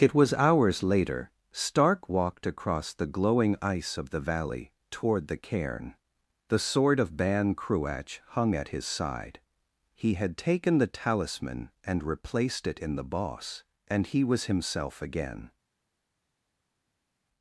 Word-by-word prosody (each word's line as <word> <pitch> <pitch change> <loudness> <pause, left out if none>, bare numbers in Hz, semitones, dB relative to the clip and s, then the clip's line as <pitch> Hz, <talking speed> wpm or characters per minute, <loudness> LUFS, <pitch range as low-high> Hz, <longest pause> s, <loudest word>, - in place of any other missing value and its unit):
It 140 +2 +7
was 145 -2 +7
hours 140 - +5
later. 95 -10 +1 0.2
Stark 175 - +3
walked 90 0 -1
across - - -3
the - - -5
glowing 105 +2 +4
ice 95 -5 -2
of 65 - -7
the 80 - -3
valley, 75 -5 -4 0.2
toward 105 -9 0
the - - -4
cairn. - - -5 0.5
The 110 - +3
sword 140 +4 +4
of 95 -11 0
Ban 100 +3 +2
Cruach - - -3
hung 115 -4 +1
at 70 - -5
his - - -6
side. - - -5 0.5
He 110 -2 0
had 90 -2 -3
taken 170 -1 +3
the 120 - +4
talisman 80 - -3 0.2
and 90 -2 -1
replaced 115 - -2
it - - -4
in 75 -3 -4
the 70 - -5
boss, 65 - -6 0.2
and 100 -1 0
he 140 -1 +2
was 125 -3 +2
himself 95 -6 -2
again. - - -7
100 Hz, 140 wpm, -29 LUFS, 85-125 Hz, 0.5 s, It